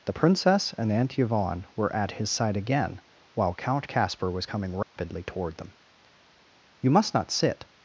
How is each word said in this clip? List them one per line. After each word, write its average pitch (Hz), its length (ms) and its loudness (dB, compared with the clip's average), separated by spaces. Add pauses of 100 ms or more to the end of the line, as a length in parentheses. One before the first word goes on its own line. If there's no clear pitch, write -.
The 101 80 -2
Princess 185 680 4
and 110 140 0
Aunt 123 260 2
Yvonne 101 560 0
were 107 180 0
at 104 200 -2
his - 180 -4
side 107 260 0
again, 110 440 -2 (340)
while 92 180 2
Count 139 360 -4
Caspar 95 420 0
was 92 160 -4
coming 95 320 -4
rapidly 87 460 -6
toward 87 340 -6
them. - 160 -14 (1080)
"You 127 80 4
must 160 240 4
not 104 160 0
sit - 340 0 (220)